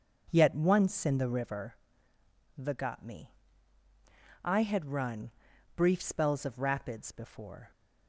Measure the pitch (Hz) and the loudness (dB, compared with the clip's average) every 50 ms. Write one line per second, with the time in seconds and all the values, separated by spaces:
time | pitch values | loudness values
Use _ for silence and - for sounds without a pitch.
0 | _ _ _ _ _ - - 160 160 - - 147 156 175 196 214 196 185 - - | _ _ _ _ _ 2 6 6 6 6 6 2 4 4 6 6 4 2 0 -2
1 | - 160 135 131 131 123 120 123 117 - 107 101 98 117 - _ _ _ _ _ | 0 0 2 2 0 0 0 -2 -2 -4 -6 -6 -6 -8 -12 _ _ _ _ _
2 | _ _ _ _ _ _ _ _ _ _ _ - 131 147 139 - 139 123 117 - | _ _ _ _ _ _ _ _ _ _ _ -6 -4 -4 -4 -2 -4 -6 -6 -8
3 | - 226 107 80 - - - _ _ _ _ _ _ _ _ _ _ _ _ _ | -12 -12 -12 -12 -14 -18 -20 _ _ _ _ _ _ _ _ _ _ _ _ _
4 | _ - - - - - - _ - - 185 214 226 202 208 190 156 139 139 143 | _ -20 -20 -20 -20 -20 -20 _ -4 0 2 2 2 2 0 -2 -2 -2 -2 -2
5 | 131 123 117 107 117 120 _ - _ - - - _ _ - - 170 180 185 - | -2 -2 -4 -6 -10 -12 _ -20 _ -20 -20 -20 _ _ 0 2 4 4 4 2
6 | - - - - 156 147 147 135 - 139 117 127 131 135 139 135 - - 113 110 | -2 -8 -2 0 2 2 2 0 -2 -6 -4 -2 -2 0 0 -2 -4 -8 -10 -10
7 | - - - - 120 - - - 107 95 - - 117 - _ _ _ _ _ _ | -10 -14 -12 -12 -14 -12 -12 -14 -12 -12 -14 -16 -18 -20 _ _ _ _ _ _
8 | _ | _